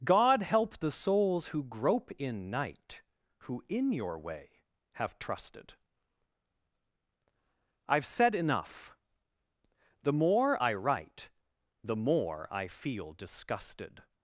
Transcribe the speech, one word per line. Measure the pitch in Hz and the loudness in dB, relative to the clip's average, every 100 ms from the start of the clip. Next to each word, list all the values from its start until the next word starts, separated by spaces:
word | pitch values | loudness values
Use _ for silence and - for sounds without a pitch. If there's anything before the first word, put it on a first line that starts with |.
God | 131 190 240 262 | 6 6 8 4
help | 185 220 220 - | 4 2 2 -2
the | 156 | -4
souls | - - 202 196 175 - | -2 2 4 4 0 -2
who | 151 | -6
grope | 131 110 135 240 - | -6 0 2 2 -2
in | - 135 110 92 | -8 -6 -4 -4
night | 120 123 - - - _ _ _ _ | -4 -4 -8 -20 -20 _ _ _ _
Who | - 123 - | -10 -10 -4
in | 220 269 | -2 0
your | 165 92 80 | 0 -2 -4
way | 80 78 69 _ _ _ _ | -6 -10 -12 _ _ _ _
have | - 117 - | -6 -6 -6
trusted! | - 95 - - - - _ _ _ _ _ _ _ _ _ _ _ _ _ _ _ _ _ _ _ _ - | -8 -8 -8 -20 -20 -20 _ _ _ _ _ _ _ _ _ _ _ _ _ _ _ _ _ _ _ _ 0
I've | 147 | 0
said | 143 - 240 | 0 2 4
enough! | 202 160 113 - - - - _ _ _ _ _ _ _ _ _ _ | 4 2 0 -2 -18 -20 -20 _ _ _ _ _ _ _ _ _ _
the | 147 | 0
more | 147 165 208 277 277 | 2 4 4 2 2
I | 123 | 0
write, | 104 117 117 78 - - _ _ _ _ _ | 0 0 -2 -4 -18 -20 _ _ _ _ _
The | 107 | -4
more | 110 117 160 90 78 - | 0 2 2 0 -6 -8
I | 98 95 | -6 -8
feel | - 147 107 78 | -8 -6 -6 -8
disgusted. | 82 95 - - 110 - - 90 - _ _ | -12 -14 -14 -8 -8 -8 -14 -16 -16 _ _